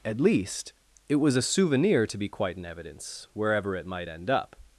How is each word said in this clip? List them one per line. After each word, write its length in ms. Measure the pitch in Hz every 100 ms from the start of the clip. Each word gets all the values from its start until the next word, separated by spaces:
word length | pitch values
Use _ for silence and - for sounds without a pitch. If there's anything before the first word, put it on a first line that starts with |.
At 160 | 110 110
least, 540 | 180 160 92 - - _ _ _ -
it 80 | 143
was 180 | 147
a 80 | 127
souvenir 640 | 123 - 185 131 190 151 110
to 100 | 101
be 100 | 101
quite 300 | - 98 90
in 80 |
evidence 640 | 87 85 80 73 - - -
wherever 420 | 104 107 107 98
it 100 | 92
might 240 | 85 90 87
end 220 | 82 92
up. 260 | 131 - - -